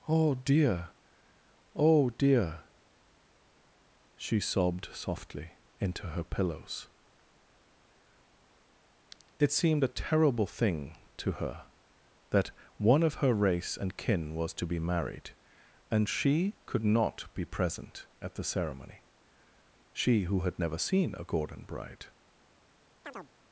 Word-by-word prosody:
"Oh, 160 -1 +4
dear! 130 - +2 0.8
oh, 150 -3 +6
dear!" 115 - +2 1.5
she 110 - -1
sobbed 90 -2 0
softly 80 +4 -8 0.2
into 90 0 -3
her 85 +1 -4
pillows. 85 -1 -4 2.5
It 145 -1 +4
seemed 155 -4 +4
a 130 - 0
terrible 145 -10 +3
thing 85 - -2 0.2
to - - -2
her - - -7 0.6
that - - +2 0.3
one 125 +10 +6
of 160 -2 +2
her 130 -4 +3
race 95 -5 +1
and 95 -2 -5
kin 80 -8 -1
was 80 0 -3
to 90 - -3
be 85 0 -2
married 85 0 -3 0.6
and 110 -1 +3
she 165 - +2
could 110 - -2
not 110 +1 +2
be - - -4
present - - -4 0.2
at - - -9
the - - -5
ceremony, 65 -1 -5 0.9
she 115 -6 +2
who 95 +1 0
had 90 0 -3
never 80 -2 -1
seen 190 - +1
a 85 - -10
Gordon 80 -4 -4
bride. - - -11
105 Hz, 115 wpm, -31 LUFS, 85-140 Hz, 2.5 s, oh